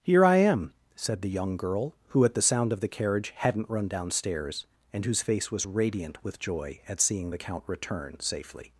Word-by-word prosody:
"Here 180 Hz, +1 st, +8 dB
I 185 Hz, 0 st, +8 dB
am," 200 Hz, +1 st, +4 dB, 0.2 s
said 110 Hz, -5 st, -3 dB
the 100 Hz, -, -3 dB
young 95 Hz, -1 st, -3 dB
girl, 95 Hz, -, -3 dB, 0.2 s
who 130 Hz, -3 st, +6 dB
at 120 Hz, -, +3 dB
the 110 Hz, -, -1 dB
sound 120 Hz, +2 st, +5 dB
of 110 Hz, -, -4 dB
the -, -, 0 dB
carriage 105 Hz, -1 st, -2 dB
hadn't 110 Hz, -3 st, 0 dB
run 110 Hz, -3 st, -2 dB
downstairs 90 Hz, -3 st, -3 dB, 0.3 s
and 100 Hz, 0 st, -5 dB
whose 120 Hz, -3 st, +2 dB
face 110 Hz, -4 st, -1 dB
was 105 Hz, -2 st, -1 dB
radiant 100 Hz, -6 st, -3 dB
with -, -, -8 dB
joy -, -, -6 dB
at -, -, -8 dB
seeing 90 Hz, -5 st, +3 dB
the 85 Hz, -, -6 dB
count -, -, -8 dB
return -, -, -7 dB
safely. -, -, -6 dB
105 Hz, 205 wpm, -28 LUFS, 95-120 Hz, 0.3 s, Here